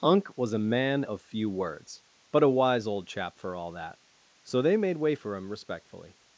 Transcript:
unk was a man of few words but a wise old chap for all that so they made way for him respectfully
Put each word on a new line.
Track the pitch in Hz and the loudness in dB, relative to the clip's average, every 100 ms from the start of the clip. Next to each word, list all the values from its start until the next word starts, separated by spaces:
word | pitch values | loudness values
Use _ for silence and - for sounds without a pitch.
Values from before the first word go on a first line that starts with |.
unk | 147 196 - | 6 4 4
was | - 120 | -4 -2
a | 110 | 0
man | 107 120 135 139 | 2 2 2 0
of | 131 101 | -2 -8
few | - 110 107 | -8 -4 -2
words | 92 85 76 - - _ _ _ | -2 -4 -6 -16 -20 _ _ _
but | 151 | 4
a | 147 | 6
wise | 131 127 123 107 | 6 4 2 -2
old | 101 | -6
chap | 90 - 87 _ | -6 -8 -8 _
for | 95 | -10
all | 90 87 | -8 -8
that | 85 82 82 _ _ _ _ | -10 -14 -16 _ _ _ _
so | - 127 | -2 0
they | 143 214 | 2 2
made | 196 165 | 0 0
way | 151 | -2
for | 147 107 | -2 -6
him | 98 95 | -8 -8
respectfully | 104 - 85 _ 92 85 95 _ | -12 -10 -12 _ -20 -20 -20 _